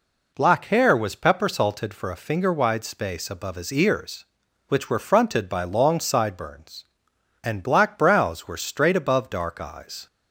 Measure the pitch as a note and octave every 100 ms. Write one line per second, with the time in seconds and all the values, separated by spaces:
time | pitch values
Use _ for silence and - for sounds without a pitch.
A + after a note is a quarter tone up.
0 | _ _ _ - D3+ E3 - A3 B3+ C3
1 | G#2 - D#3+ F#3 G#3 - G#2 - G#2 -
2 | G2 F2 - D#3+ F#3+ D#3+ A#2+ A2+ - -
3 | G2+ F2 - F#2 G2 F2+ F2 C#3 G3+ A#2+
4 | - - - _ _ _ _ C#3 - A2+
5 | - G3+ A#3+ A#2 F#2 F2+ F2+ G#2 C#3+ E3
6 | - B2+ A2 F#2 D#2 C#2+ D#2+ - _ _
7 | _ _ _ _ A#2 G#2 F2+ D#3+ G#3 -
8 | D#3 G3+ G2 E2+ - E2+ - - D#3 F#3
9 | C#3 C3 B2 F#2+ E2+ - D#2 D2 - -
10 | - _ _